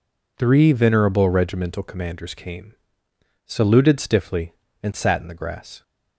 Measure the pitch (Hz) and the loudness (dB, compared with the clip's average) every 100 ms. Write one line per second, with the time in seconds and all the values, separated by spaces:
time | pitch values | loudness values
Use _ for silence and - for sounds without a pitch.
0 | _ _ _ _ 120 139 156 123 117 110 | _ _ _ _ 2 4 4 4 2 4
1 | 104 98 95 92 90 90 90 - - 90 | 2 2 2 2 0 -4 -6 -8 -10 -10
2 | 87 87 85 - 92 87 101 _ _ _ | -10 -10 -14 -14 -14 -14 -18 _ _ _
3 | _ _ _ _ _ - 104 117 139 139 | _ _ _ _ _ -2 4 6 4 0
4 | - 107 - 90 85 _ _ _ 104 - | -2 -2 -2 -8 -8 _ _ _ -10 -4
5 | 104 85 82 82 82 85 - - _ _ | -2 -2 -6 -12 -12 -12 -18 -20 _ _
6 | _ | _